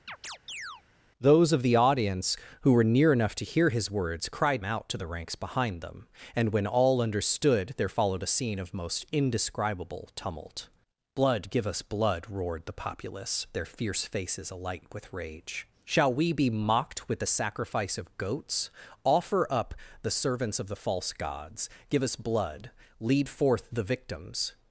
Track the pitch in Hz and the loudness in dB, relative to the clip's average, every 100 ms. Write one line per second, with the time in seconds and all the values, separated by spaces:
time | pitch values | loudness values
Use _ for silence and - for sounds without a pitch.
0 | - - - - - - 1077 1077 _ _ | -18 -16 -16 -16 -14 -12 -12 -14 _ _
1 | _ _ 127 156 165 151 123 117 127 139 | _ _ 8 8 8 4 6 6 6 4
2 | 104 92 - - - - 139 120 113 123 | 0 0 -2 -6 -8 2 6 6 8 6
3 | 160 127 107 - 104 156 170 113 95 101 | 6 6 2 -2 -2 2 2 2 -2 -2
4 | 87 82 - - 147 131 95 110 - 95 | -2 -4 -8 -2 0 0 -2 -6 -6 -8
5 | 85 82 82 - 95 131 120 87 85 82 | -6 -8 -8 -10 -4 -2 -2 -4 -10 -14
6 | - - - 120 113 104 98 123 131 131 | -20 -20 -6 0 2 2 2 4 4 4
7 | 117 104 - - 147 113 92 - 98 - | 2 0 -2 2 4 4 2 -2 -2 0
8 | 104 95 92 - 117 98 90 98 85 - | 0 0 -2 -2 -2 -4 -6 -6 -6 -6
9 | - 156 139 113 - - 107 95 80 87 | -2 0 2 0 -2 -2 -4 -4 -8 -10
10 | 80 - 98 80 - - - _ _ _ | -12 -8 -8 -8 -12 -14 -16 _ _ _
11 | _ - 135 113 98 127 104 87 - 104 | _ 0 2 2 -2 -2 -2 -6 -6 0
12 | 107 87 101 98 90 82 87 - - - | 0 0 -4 -6 -4 -6 -10 -8 -8 -8
13 | 101 98 - - - - 82 - 107 90 | -10 -10 -6 -8 -6 -8 -8 -6 -4 -4
14 | - 104 92 - - 90 90 90 - 104 | -4 -6 -6 -8 -8 -8 -8 -8 -10 -14
15 | - 92 80 78 - - - _ - - | -10 -10 -8 -10 -12 -12 -12 _ 0 4
16 | 139 123 170 147 131 110 107 113 - - | 4 4 2 4 2 2 4 2 2 -10
17 | - 113 104 - 107 - 120 117 101 - | -6 -4 -2 -2 -4 -4 -4 -2 -4 -6
18 | 90 - 98 143 - - - - - - | -10 -8 -4 -4 -4 -6 -6 -12 -20 -4
19 | 135 160 - 196 160 131 - - - - | 2 2 2 0 2 0 -2 -10 -16 -8
20 | 110 - 139 123 117 - 101 101 - 92 | -4 -2 -2 -2 -4 -4 -8 -6 -4 -4
21 | - - 78 71 76 - - - - 143 | -4 -8 -8 -8 -12 -12 -12 -12 -2 0
22 | 127 - 113 113 87 76 123 _ - _ | 0 -4 -2 0 -2 -6 -16 _ -20 _
23 | 110 139 135 - 139 113 - 113 95 127 | 0 2 0 0 2 2 -2 -6 -2 -4
24 | - 76 95 107 - - _ | -6 -12 -10 -8 -8 -10 _